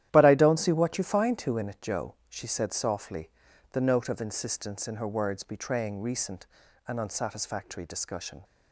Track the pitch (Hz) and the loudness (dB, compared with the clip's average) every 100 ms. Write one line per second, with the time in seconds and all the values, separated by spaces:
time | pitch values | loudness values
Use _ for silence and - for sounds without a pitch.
0 | _ 156 147 139 151 160 - 160 165 - | _ 8 10 10 8 6 2 2 0 0
1 | 185 202 233 247 - 113 101 - - 95 | -2 0 0 -2 -2 -4 -4 -8 -4 -4
2 | 62 - _ - 120 - 107 - 120 104 | -4 -14 _ -14 -8 -4 -4 -2 -2 -2
3 | - 82 80 _ _ - _ 131 131 123 | -6 -10 -10 _ _ -20 _ -2 2 2
4 | - 104 107 - 117 - 107 101 - 110 | 0 -6 -6 -6 -8 -8 -8 -10 -8 -6
5 | 110 107 104 95 - 110 - 123 110 101 | -4 -2 -2 -4 -10 -10 -4 -4 -4 -4
6 | 113 123 - 92 - _ _ _ - 120 | -4 -4 -6 -10 -14 _ _ _ -8 -6
7 | 107 - 113 113 - 104 - - 85 85 | -4 -4 -6 -6 -8 -8 -8 -12 -10 -10
8 | - 87 - 73 - _ _ | -8 -8 -10 -14 -20 _ _